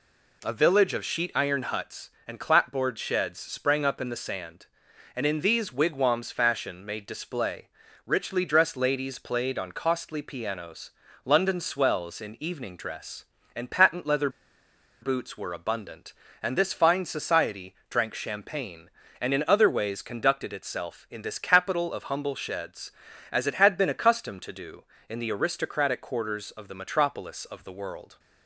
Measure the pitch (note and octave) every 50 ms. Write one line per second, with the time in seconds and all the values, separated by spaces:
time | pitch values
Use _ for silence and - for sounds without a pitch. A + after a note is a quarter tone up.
0 | _ _ _ _ _ _ _ _ - A2 A#2 G#2+ D3 F3 F#3 G#3 G3 D#3+ B2+ A2
1 | G2 - - - - - - C3 C#3+ C#3+ C#3+ C3+ A#2+ - - F#2+ - _ - -
2 | - - _ _ _ - A#2+ - - - D#3+ E3 - - - C3+ C3 C3 A#2 -
3 | - - B2 A2 G2 F2+ - - - - - - _ C#3+ D3 D3+ D3 C#3 C3+ -
4 | C3 B2 A#2+ - - - G2+ F#2+ F2 E2 E2 F2+ - _ _ _ _ _ _ -
5 | - - _ B2 C#3 D3 D#3 D#3 C#3+ G#3+ A#3 C#3 - - B2+ B2 D3+ E3+ D#3 C3+
6 | C3+ B2 A#2+ A#2 A#2 - - - A#2+ A#2 A#2 - - G2 F2+ F2+ G2 G#2 G#2+ A2
7 | G2+ G#2 A2 - - _ - A#2+ A#2 G2+ F2+ F2+ - _ _ _ - - - -
8 | _ A2 D3 F#3+ - - F#3+ F#3 F#3 C#3+ D3+ D#3+ D#3+ - - C3 B2+ B2+ C#3 B2+
9 | C3 C3+ B2+ - _ - B2 A#2+ B2+ C3 B2 A#2 F#2+ F2+ - - - E3 E3+ E3
10 | - - D#3 D3+ D3 - - B2+ A2+ G#2 G2 F2+ F2 E2+ D#2+ - - - _ _
11 | _ - - - _ B2 C#3+ E3 F#3+ F#3+ F#3 F3 - - - C#3 C#3 B2+ G#2+ F#2
12 | F2 F2 - - G#2+ G#2 G#2+ - D3+ E3+ F3 D3 B2+ F#2+ F2+ - - F2+ D#2+ -
13 | - - - - - _ _ _ _ _ _ A#2+ B2 - - - F#3 - - F3
14 | E3 D3 D3 C#3+ D3 C3+ - _ _ _ _ _ _ _ _ _ _ _ _ _
15 | - C3+ C3 B2+ B2 - - - G2+ F2+ F2 E2+ E2+ G#2+ A2+ A2+ G2+ E2+ E2 D#2+
16 | _ - - _ - - - _ - A#2 C3 C#3+ F#3+ - - - E3 D#3+ F3 F#3+
17 | F#3 - - D#3 - - E3+ D#3+ D3+ A#2 G2+ G2 F#2 F#2 _ _ _ _ - B2
18 | A2+ A2 - - - A#2 G#2+ G#2 G2 - - D3 B2+ G2 E2+ E2 E2 - _ -
19 | - - - - A#2 C3 C#3 C#3 D3 - F#3+ G#3 A3 F#3 C3 A#2 G#2+ G#2 G2 -
20 | - - A#2+ A#2 A#2+ C3+ C#3 - - G#2 G2+ F#2+ - - - F#2+ F2 E2+ - -
21 | - _ A#2+ A2 G#2 A2 - - - - - F3+ - - F3 E3+ E3+ - - G#2
22 | - - C#3+ C#3+ C#3 C#3+ C3+ - - - G2 F2 E2+ F2 _ - - - _ -
23 | - - - - - - - B2 B2+ C#3+ C3+ - G3 G3+ F#3 E3 G3 D#3+ C3 -
24 | - A3+ A#3 - - B2 G2+ F#2 - - F#2 F#2+ F2+ E2 E2 E2+ _ _ _ _
25 | _ _ A2 A#2+ A#2+ A2 G#2 G2+ C#3+ F3 - - E3 - - D3+ C#3+ C#3 B2+ -
26 | - - C3 A#2 A2 G#2+ G#2+ G#2 G#2 - - - G#2 F#2+ F#2+ F#2+ F#2+ - - D#3
27 | D3 C#3 - - F#2 E2+ - - - - G#2+ - - F#2+ F#2 G2 G2+ F#2+ F2 D#2+
28 | - - - _ _ _ _ _ _